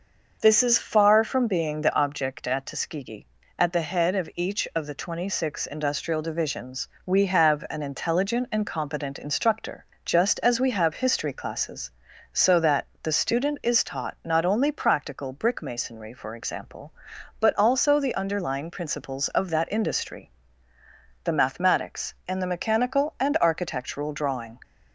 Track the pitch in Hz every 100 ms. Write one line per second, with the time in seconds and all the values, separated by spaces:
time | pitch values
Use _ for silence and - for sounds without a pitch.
0 | _ _ _ _ 214 208 247 240 - 214
1 | 202 214 220 262 233 180 156 151 147 -
2 | 143 143 135 - - 131 - 147 - 151
3 | 127 107 - _ _ - 175 175 156 180
4 | 170 196 160 - 180 208 - 165 147 143
5 | - 165 196 - 156 - - 156 143 147
6 | - 156 156 160 156 - 127 131 - _
7 | - 190 196 185 160 151 - 151 143 139
8 | - 165 196 240 247 214 214 160 147 151
9 | 139 139 147 - 226 214 - - - _
10 | - 170 196 - 240 240 262 214 165 -
11 | 254 - 147 - 120 117 - 131 - _
12 | - - - - - 175 160 139 - _
13 | 160 - - 233 285 294 - 233 - -
14 | 117 - 165 165 170 214 285 294 226 151
15 | - 135 135 135 226 - 147 120 - 113
16 | 110 127 110 113 - 98 - - 143 -
17 | - - - - 220 - 220 254 - 294
18 | 277 - 196 202 156 135 165 - 165 143
19 | - 135 - - 190 160 165 220 180 -
20 | - 95 - _ _ _ _ _ - -
21 | - - - 156 131 - 185 156 92 -
22 | - - - 190 180 175 220 220 247 277
23 | 294 _ 277 285 165 160 - 139 - -
24 | 147 147 143 131 117 117 - _ _